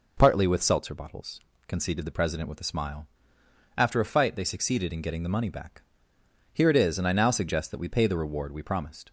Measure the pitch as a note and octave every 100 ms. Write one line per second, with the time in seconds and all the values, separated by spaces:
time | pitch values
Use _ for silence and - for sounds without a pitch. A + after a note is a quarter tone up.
0 | _ - C#3 - F#2+ F2+ - D#2+ - D2
1 | D2 - - - _ _ - F2 - E2
2 | D#2+ - E2+ D#2+ D2+ D2+ - D#2+ D2 D2
3 | D#2 _ _ _ _ _ _ - B2 A#2+
4 | G#2 D3+ B2+ D#2+ F#2 - - B2 F2 D#2+
5 | D#2+ E2 E2+ G#2 A2 D2+ - - _ _
6 | _ _ _ _ _ - E3 C#3 F2+ D#2+
7 | F2+ F#2+ A#2 B2 E2 D#2+ - - E2+ A#2+
8 | A2 F2 D#2 D2 C#2+ D2 - F#2+ D2+ -
9 | -